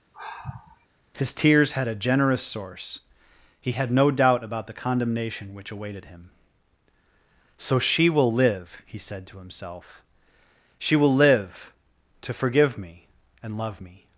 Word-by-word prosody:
His 135 Hz, -3 st, -2 dB
tears 150 Hz, -2 st, +5 dB
had 130 Hz, -3 st, -3 dB
a 110 Hz, -, -5 dB
generous 130 Hz, +4 st, +1 dB
source. 95 Hz, -4 st, -6 dB, 0.6 s
He 125 Hz, -, -3 dB
had 130 Hz, 0 st, -3 dB
no 135 Hz, +3 st, +4 dB
doubt 130 Hz, -3 st, +3 dB
about 110 Hz, 0 st, -8 dB
the 115 Hz, -, -13 dB
condemnation 115 Hz, -5 st, -4 dB
which 100 Hz, +1 st, -13 dB
awaited 105 Hz, -2 st, -11 dB
him. 90 Hz, 0 st, -22 dB, 1.3 s
"So 130 Hz, -1 st, 0 dB
she 165 Hz, +6 st, +4 dB
will 140 Hz, -7 st, +3 dB
live," 105 Hz, -9 st, 0 dB
he 110 Hz, -, -14 dB
said 95 Hz, -1 st, -9 dB
to 95 Hz, -, -18 dB
himself. 90 Hz, -1 st, -12 dB, 0.8 s
"She 155 Hz, -, +2 dB
will 145 Hz, -2 st, +4 dB
live 130 Hz, -10 st, +3 dB, 0.5 s
to -, -, -7 dB
forgive 135 Hz, 0 st, +2 dB
me 85 Hz, -2 st, -15 dB, 0.4 s
and 110 Hz, -1 st, -9 dB
love 110 Hz, -2 st, -7 dB
me." 95 Hz, +1 st, -20 dB
115 Hz, 140 wpm, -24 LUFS, 100-130 Hz, 1.3 s, tears